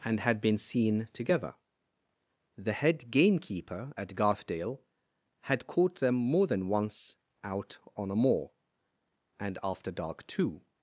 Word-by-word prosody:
And 115 -1 0
had 115 -3 +2
been 110 -1 +4
seen 110 0 +1
together. 120 - 0 1.0
The 105 +2 -2
head 150 -1 +1
gamekeeper 135 - +2
at 100 -1 -8
Garthdale 105 -4 0 0.6
had - - -1
caught 180 +1 +2
them 125 -1 +3
more 140 +11 +4
than 95 - -1
once 105 +1 -1 0.3
out 100 0 -6 0.2
on 100 -2 -5
a - - -3
moor, 125 +5 +3 0.9
and 100 -2 -5
after 95 -1 -4
dark - - -7
too. - - -2
110 Hz, 135 wpm, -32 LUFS, 100-125 Hz, 1.0 s, been